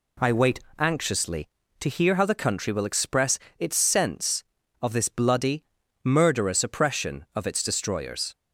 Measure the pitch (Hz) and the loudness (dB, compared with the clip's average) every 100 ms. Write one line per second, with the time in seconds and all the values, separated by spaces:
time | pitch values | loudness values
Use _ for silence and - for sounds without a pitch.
0 | _ - 123 117 127 - - - 156 156 | _ -2 0 4 2 2 -10 -2 -2 0
1 | - 98 - 82 76 _ _ _ 147 - | -2 -4 -2 -4 -6 _ _ _ -6 2
2 | 175 190 196 214 127 98 - 104 101 - | 2 4 2 0 0 -2 -2 -2 -2 -2
3 | - 135 131 - - _ 170 - - 208 | 0 0 2 -2 -6 _ -4 0 2 2
4 | 139 - - - _ _ _ _ 120 113 | 0 -2 -4 -4 _ _ _ _ -2 0
5 | - - 120 127 131 151 _ _ _ _ | -2 0 2 2 0 -4 _ _ _ _
6 | 127 139 170 123 98 92 - - 151 - | 2 4 4 4 0 0 -4 0 0 0
7 | 85 69 - 107 104 - - - - 90 | -6 -8 -8 -6 -4 -4 -4 -4 -2 -4
8 | 65 60 - - _ | -6 -8 -8 -10 _